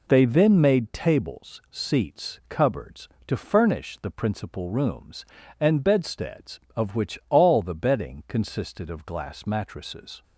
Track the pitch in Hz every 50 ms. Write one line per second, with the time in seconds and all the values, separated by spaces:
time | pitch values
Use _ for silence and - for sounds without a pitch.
0 | _ - 135 131 131 120 117 160 202 220 208 180 151 139 135 131 117 - - -
1 | - 165 160 139 90 - 64 - _ - - - _ _ - - - - 156 135
2 | 95 69 _ - - - - - _ _ - - 151 131 92 73 58 - - -
3 | - _ _ _ _ - 135 - - - - 208 233 220 135 78 - - - _
4 | - 98 - - - 110 101 - - 85 - 95 90 87 98 131 143 117 76 58
5 | 55 - - - - _ - - - - - _ 151 151 160 147 135 190 208 208
6 | 165 - - - - 62 - - - - - - _ _ _ 117 110 98 98 117
7 | 107 - - - _ _ 143 147 175 180 151 113 90 90 87 80 - 123 139 117
8 | 101 65 65 73 - - - 117 107 - - 110 92 - - - 90 78 82 78
9 | - - 87 82 71 69 - - - 104 104 107 98 - - - - - - -
10 | - - - - _ _ _